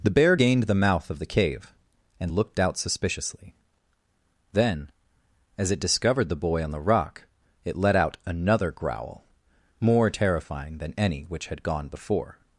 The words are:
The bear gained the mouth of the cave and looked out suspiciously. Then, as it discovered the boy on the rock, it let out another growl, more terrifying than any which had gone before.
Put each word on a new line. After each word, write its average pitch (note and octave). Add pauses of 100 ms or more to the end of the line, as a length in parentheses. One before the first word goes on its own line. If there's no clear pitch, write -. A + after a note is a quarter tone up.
The -
bear D#3+
gained B2+
the G2+
mouth F#2+
of D#2
the -
cave - (460)
and E2+
looked G2+
out F#2
suspiciously. - (960)
Then, G2 (680)
as F#2+
it G2
discovered A#2
the E2+
boy E2
on D2+
the D2+
rock, F#2 (380)
it E2+
let G2
out D#2+
another F2+
growl, B1 (560)
more A2+
terrifying D#2+
than D#2
any D#2+
which E2
had -
gone D2+
before. - (200)